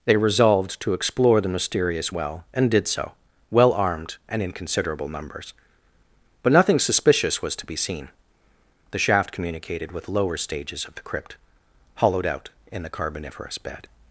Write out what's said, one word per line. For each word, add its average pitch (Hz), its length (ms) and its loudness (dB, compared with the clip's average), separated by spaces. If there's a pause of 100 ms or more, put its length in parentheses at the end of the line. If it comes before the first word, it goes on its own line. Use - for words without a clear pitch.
They 110 120 4
resolved 104 640 4
to 104 120 -2
explore 113 480 2
the 92 80 -4
mysterious 90 640 -2
well, 80 420 -6
and 127 180 2
did 104 160 4
so, - 260 -4 (380)
well 120 220 6
armed 85 440 -2 (120)
and 110 120 -2
in 90 120 -4
considerable 80 560 -4
numbers. 76 440 -12 (880)
But 127 100 4
nothing 170 260 6
suspicious - 640 2
was 80 140 -4
to - 100 -14
be 80 100 -8
seen; 76 340 -6 (800)
the 104 80 -6
shaft 101 340 2
communicated 82 600 -6
with 82 180 -10
lower 95 260 0
stages - 480 -8
of - 120 -16
the - 60 -14
crypt, - 340 -10 (580)
hollowed 92 320 2
out 71 240 -6 (200)
in 90 120 -8
the 82 80 -8
carboniferous 76 680 -8
bed. - 320 -12 (220)